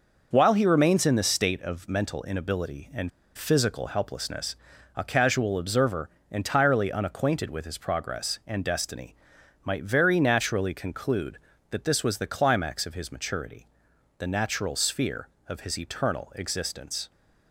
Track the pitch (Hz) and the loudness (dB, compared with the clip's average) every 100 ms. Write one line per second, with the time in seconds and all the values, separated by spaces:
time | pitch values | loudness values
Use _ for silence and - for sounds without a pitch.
0 | _ _ _ 123 175 208 196 160 - 185 | _ _ _ 6 6 6 6 6 6 6
1 | 156 120 101 - 95 92 87 87 - 98 | 4 4 2 2 2 0 -4 -8 -2 -2
2 | 104 - - 95 87 95 85 71 - 123 | 0 -4 -4 -4 -2 -2 -2 -8 -10 -6
3 | 90 _ _ - - 156 120 - 62 104 | -8 _ _ -14 0 2 2 -2 -4 -4
4 | - - - - - - - - - - | -4 -6 -8 -8 -8 -12 -20 -20 -12 -8
5 | - 135 127 127 107 95 87 113 131 87 | 0 2 4 2 0 0 0 2 2 0
6 | 76 _ _ 104 101 139 143 123 101 107 | -8 _ _ -6 0 4 4 4 0 -2
7 | 98 - 139 156 - 78 80 - - 85 | -4 -2 -2 0 -4 -6 -8 -8 -2 -2
8 | 67 58 - - - 104 87 87 - 62 | -2 -6 -6 -8 -6 -4 -2 -2 -4 -10
9 | 62 _ _ - - _ - 95 95 135 | -14 _ _ -20 -20 _ -6 -4 2 4
10 | 180 180 131 117 - 107 95 87 92 - | 4 4 4 4 2 0 0 -2 -8 -6
11 | - 113 69 52 _ _ _ 107 - 147 | -2 0 -2 -10 _ _ _ -6 -2 0
12 | 123 101 92 - 139 113 80 - - 85 | 0 -2 -6 2 2 4 0 -4 -8 -8
13 | 82 65 - 92 64 58 _ _ _ _ | -12 -10 -6 -6 -6 -14 _ _ _ _
14 | _ _ 90 98 110 - 95 71 - - | _ _ -2 -2 -2 -2 -4 -2 -4 -2
15 | 117 64 - _ - 92 92 - 82 - | -4 -4 -12 _ -10 -10 -6 -8 -8 -2
16 | 127 73 - - 87 92 - - 69 - | -2 -2 -8 -10 -6 -6 -6 -10 -10 -10
17 | - _ _ _ _ | -10 _ _ _ _